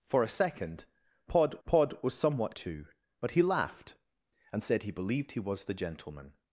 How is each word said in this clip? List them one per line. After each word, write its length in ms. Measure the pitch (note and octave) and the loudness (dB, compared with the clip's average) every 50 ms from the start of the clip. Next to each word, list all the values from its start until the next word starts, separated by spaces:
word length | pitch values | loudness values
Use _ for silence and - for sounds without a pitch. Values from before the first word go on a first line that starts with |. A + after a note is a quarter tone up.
| _ | _
For 200 | _ - C3 A#2 | _ 2 2 4
a 60 | A2 | 4
second 560 | - - F#3+ F3 - - - D#2+ E2 D#2+ - _ _ _ _ _ _ _ _ | 2 2 2 0 0 -6 -8 -8 -8 -12 -14 _ _ _ _ _ _ _ _
Pod 280 | - - F3 D#3 C#3 - - _ | 2 4 4 4 4 0 -8 _
Pod 280 | - - D#3+ D3 C3+ - - | 4 4 4 4 4 0 -2
was 140 | - C3 - | -2 -2 0
somewhat 420 | - - D3+ D3 B2+ A2 - - | 2 2 2 2 0 -2 -4 -4
too; 320 | - - F#2 D#2+ D2+ D2+ - _ _ _ _ _ _ | -8 -8 -8 -8 -8 -12 -16 _ _ _ _ _ _
but 100 | - A#2+ | -6 0
he 120 | - E3+ | 2 2
laughed, 520 | F3 F3+ F#3+ D3+ F2 - - - - - - _ _ _ _ _ _ _ _ _ _ _ | 4 4 2 0 -2 -4 -6 -14 -16 -16 -18 _ _ _ _ _ _ _ _ _ _ _
and 100 | - G#2+ | -4 -2
said 200 | - - A#2 G#2+ | 2 2 2 2
he 80 | G#2+ G#2+ | 0 -4
believed 420 | F2+ F#2 F#2 G2 B2 C#3 C#3 - | -6 -4 -4 -2 -2 -2 -4 -4
he 80 | - A#2+ | -6 -6
was 240 | F#2+ G2 G2 F#2+ - | -4 -2 -4 -4 -4
the 100 | - G2 | -6 -4
gentleman. 600 | F#2+ F#2 E2+ E2 - - - D2+ C#2+ C#2 C#2 _ _ _ _ | -4 -4 -6 -6 -8 -12 -12 -12 -12 -16 -18 _ _ _ _